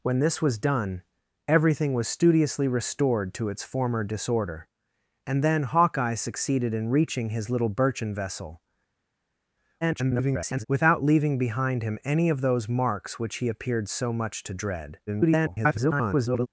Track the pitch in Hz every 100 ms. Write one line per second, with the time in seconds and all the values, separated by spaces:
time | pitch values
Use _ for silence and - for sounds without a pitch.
0 | 127 127 151 - 151 110 143 135 101 90
1 | _ _ _ _ - 156 160 151 147 123
2 | 113 - 170 160 147 - 139 123 - -
3 | 139 117 95 - 110 101 - 131 123 117
4 | 107 107 - 117 98 80 - _ _ _
5 | _ _ - 135 151 156 131 165 170 -
6 | 120 113 - - - 135 120 110 110 139
7 | 160 - 113 113 104 123 113 101 135 -
8 | 110 101 95 - 85 87 _ _ _ _
9 | _ _ _ _ _ _ _ _ 165 160
10 | 131 123 131 131 82 127 107 135 160 170
11 | 143 156 147 131 123 110 131 127 110 107
12 | 135 156 170 139 131 123 107 123 123 101
13 | - - 113 - 120 110 127 117 104 -
14 | 123 117 110 - - 95 104 87 76 -
15 | - 104 165 160 160 92 107 104 135 143
16 | 110 147 120 123 123